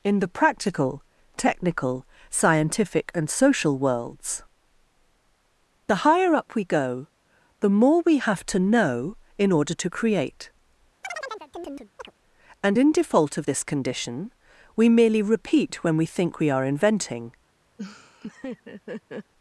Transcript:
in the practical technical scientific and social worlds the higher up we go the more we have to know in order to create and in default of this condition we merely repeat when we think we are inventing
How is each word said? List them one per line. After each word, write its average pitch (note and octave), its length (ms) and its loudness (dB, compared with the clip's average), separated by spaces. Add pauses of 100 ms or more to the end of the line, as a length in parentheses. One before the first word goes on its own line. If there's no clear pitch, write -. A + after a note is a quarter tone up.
in G3+ 160 2
the F#3+ 80 0
practical F3 760 -2 (340)
technical B2+ 680 -2 (240)
scientific D#3+ 840 0
and D#3 160 -4
social C4 480 2
worlds C3 640 -4 (1500)
the G3 160 0
higher E4+ 300 4
up - 180 -4
we G#3+ 100 -2
go C3+ 440 -2 (540)
the G#3 80 2
more C4 360 4
we D#4 140 4
have G#3 260 -2
to - 140 -2
know F#3 580 0 (220)
in G3+ 120 2
order D3+ 220 2
to - 160 -6
create F#3 600 -4 (2000)
and G3+ 160 2
in C#4 140 6
default A#3 460 2
of D#3 100 -6
this - 180 -4
condition C3 720 -6 (440)
we A3+ 120 6
merely A3+ 320 4
repeat G#3+ 640 0
when D#3+ 140 2
we D#3+ 80 2
think - 340 -4
we D#3 80 2
are C3 160 0
inventing C#3+ 720 -2 (2000)